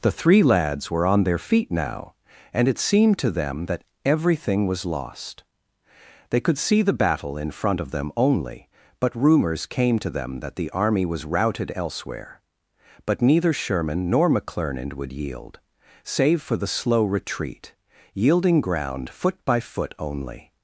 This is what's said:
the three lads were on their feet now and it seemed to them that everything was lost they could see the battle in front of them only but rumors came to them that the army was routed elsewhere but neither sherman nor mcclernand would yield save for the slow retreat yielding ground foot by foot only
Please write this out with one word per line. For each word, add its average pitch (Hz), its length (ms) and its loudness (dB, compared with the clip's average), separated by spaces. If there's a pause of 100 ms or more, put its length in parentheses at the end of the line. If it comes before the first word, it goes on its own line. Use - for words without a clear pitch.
the 110 100 2
three 190 300 6
lads 82 480 2
were 85 160 0
on 101 180 4
their 87 140 2
feet - 340 0
now 76 420 -4 (400)
and 120 140 2
it 131 120 0
seemed 214 400 4
to 120 120 0
them 78 360 -4
that 87 160 -6 (200)
everything 151 640 0
was 92 200 -4
lost 71 580 -8 (880)
they 123 80 2
could 143 180 0
see 214 240 2
the 170 180 0
battle 76 380 0
in 76 140 -4
front 95 280 -2
of 69 120 -6
them 73 260 -4
only 95 500 0 (320)
but - 160 -2
rumors 120 500 2
came 123 340 0
to 98 100 -4
them 65 300 -6
that 69 160 -8
the 82 160 -4
army 101 340 0
was 82 200 -4
routed 95 500 -2
elsewhere 67 680 -8 (640)
but 104 160 -2
neither 156 320 4
sherman 85 560 -2
nor 147 200 2
mcclernand 71 640 -2
would 67 200 -8
yield 64 460 -8 (440)
save 151 380 0
for 117 160 -2
the 90 100 -2
slow 117 360 0
retreat 95 680 -4 (400)
yielding 170 480 4
ground 69 480 -4
foot - 360 -2
by 120 160 2
foot - 380 -6
only 67 540 -8 (120)